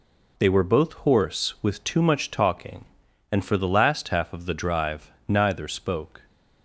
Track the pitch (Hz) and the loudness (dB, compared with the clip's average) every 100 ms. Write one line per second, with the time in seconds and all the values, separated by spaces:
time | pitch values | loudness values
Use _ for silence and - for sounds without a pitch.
0 | _ _ _ _ 98 95 90 117 165 - | _ _ _ _ 4 4 4 2 2 -2
1 | 151 120 85 - - - 107 98 - 165 | 2 2 2 -4 -8 -4 -4 -4 -2 2
2 | 165 143 - - 101 87 - - - _ | 2 2 -2 0 0 0 -12 -16 -20 _
3 | _ _ _ 101 - 101 92 98 127 147 | _ _ _ -2 0 -2 2 4 2 0
4 | - 87 82 85 87 80 87 82 78 76 | -2 -2 -2 -8 -8 -4 -2 -2 -2 -6
5 | - _ - 101 104 90 78 - - 85 | -14 _ -2 0 0 -2 -8 -8 -6 -6
6 | 80 - _ _ _ _ | -8 -20 _ _ _ _